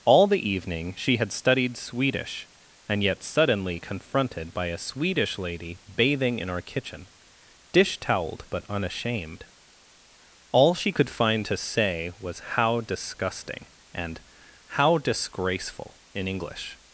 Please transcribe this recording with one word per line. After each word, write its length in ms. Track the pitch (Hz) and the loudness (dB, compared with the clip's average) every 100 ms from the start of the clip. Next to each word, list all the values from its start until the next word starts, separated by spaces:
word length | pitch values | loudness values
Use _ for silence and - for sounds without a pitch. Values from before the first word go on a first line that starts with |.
All 240 | - 143 202 | 8 8 8
the 220 | 208 104 | 4 0
evening 460 | 95 92 82 87 95 | -2 -2 -4 -4 -4
she 200 | - 117 | 0 2
had 140 | 110 | 0
studied 460 | - - 131 127 120 | 0 2 4 2 -4
Swedish, 720 | - 120 135 - - - - - - - - | -10 -2 -2 -2 -8 -12 -14 -20 -20 -18 -2
and 140 | 104 | 2
yet 200 | 98 92 | 2 0
suddenly 560 | - - 156 104 92 85 | -2 2 4 2 -2 -6
confronted 760 | - 95 - 139 131 - 82 | -6 -10 -2 -2 -2 -4 -8
by 140 | 90 87 | -4 -4
a 100 | 85 | -4
Swedish 600 | - 131 175 170 107 - | -8 -4 -2 0 -2 -2
lady 420 | 90 85 85 87 - | -6 -6 -10 -12 -10
bathing 460 | 98 127 143 127 120 | 2 2 4 0 -2
in 100 | 92 | -4
our 120 | 90 | -6
kitchen, 460 | - 135 - 80 92 - - - - - - | -4 -8 -8 -14 -18 -20 -20 -20 -20 -20 2
dish 280 | 170 196 - | 4 4 0
toweled 460 | - 104 82 - - | 0 0 0 -6 -6
but 160 | 92 - | -6 -4
unashamed, 760 | 101 92 - 120 117 80 82 - - - - - - - - - - - | -4 -2 -4 -4 -4 -6 -12 -16 -20 -20 -20 -20 -20 -20 -20 -20 -20 2
all 220 | 123 151 | 6 6
she 180 | 175 208 | 6 -2
could 180 | 175 135 | 2 0
find 380 | - 113 110 104 | 2 2 2 0
to 100 | 98 | -4
say 560 | - - 104 85 85 87 | -2 2 2 0 -6 -8
was 200 | 92 85 | -8 -8
"How 400 | - - 113 117 | -4 0 2 0
disgusting!" 880 | 113 92 - - 92 - - - - - - | -2 -6 -6 -4 -4 -4 -10 -12 -14 -20 -12
and 260 | 92 82 80 - - - - - | -8 -6 -8 -16 -20 -20 -20 -8
"How 320 | - 147 170 | 2 4 4
disgraceful!" 1000 | 135 113 - - 92 92 - - - - - | 2 -2 -4 -2 0 0 -4 -10 -14 -16 -10
in 120 | 101 95 | -4 -4
English! 540 | 95 85 - - - - | -4 -6 -8 -12 -16 -20